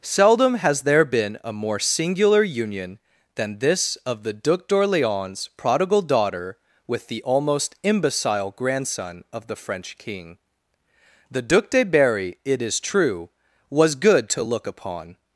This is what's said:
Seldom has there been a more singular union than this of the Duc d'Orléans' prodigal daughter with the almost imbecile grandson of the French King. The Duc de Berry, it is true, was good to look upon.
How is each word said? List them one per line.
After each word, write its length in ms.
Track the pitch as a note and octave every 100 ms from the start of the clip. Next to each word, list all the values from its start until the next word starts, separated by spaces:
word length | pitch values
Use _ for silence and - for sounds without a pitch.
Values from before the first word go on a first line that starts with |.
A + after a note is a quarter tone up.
Seldom 520 | - - G3+ A#3 C4
has 260 | A#3+ D#3+ C#3
there 240 | C3+ D3+
been 320 | D3+ A#2+ G#2 A2
a 100 | A2+
more 260 | G#2+ G#2+ G#2
singular 640 | - - D#3+ F#3 G#3 G#3
union 560 | G#3 A#2+ A2 G2 F2+ G2 _ _ _
than 240 | - G#2+ G#2
this 380 | C3+ F#3 - -
of 260 | B2+ A2+
the 100 | A2
Duc 340 | G#2+ D3 F3+ -
d'Orléans' 800 | G3 G3+ F3+ A#2 G2 F#2+ F#2+ - -
prodigal 440 | B2+ C3 F#3 G#3
daughter 560 | D#3+ B2+ G2+ F2+ F2+ - _ _ -
with 200 | A#2+ -
the 140 | A2+
almost 520 | C3 C3 D3 D3 - _
imbecile 680 | G3 G#3+ D3+ - B2 G#2 G2
grandson 720 | - B2+ C3+ C3+ - F2+ F2 -
of 160 | A2+ A2+
the 80 |
French 420 | G#2 - F#2+ F2 -
King. 400 | - G2 E2 F2 _ _ _ _ _ _ _ _ _
The 120 | B2+
Duc 280 | A#2 F3+ A#3
de 140 | C4
Berry, 560 | G#3+ D#3 C3+ G#2+ F#2 -
it 160 | C3+ C3
is 180 | A#2 -
true, 500 | - G3+ D3+ F2+ E2+ _ _ _ _
was 260 | D3 D#3+
good 340 | C3+ G#3+ E3 A2+
to 120 | -
look 260 | A#2 A#2 -
upon. 500 | - F#2+ F2 E2 F2+ _